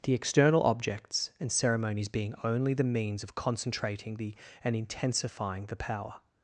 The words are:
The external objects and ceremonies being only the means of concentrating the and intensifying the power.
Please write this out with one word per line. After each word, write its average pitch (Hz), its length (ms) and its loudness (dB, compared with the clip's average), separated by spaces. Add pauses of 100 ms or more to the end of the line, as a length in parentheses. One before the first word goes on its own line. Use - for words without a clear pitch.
The 135 100 2
external 147 500 6
objects - 640 0 (100)
and 127 120 -4
ceremonies 110 560 0
being 107 260 -4 (100)
only 120 300 2
the 131 100 2
means 110 400 0
of - 140 -12
concentrating 110 800 -2
the 107 180 -6 (300)
and 120 100 2
intensifying 110 920 -4
the 107 100 -8
power. 107 400 -6 (280)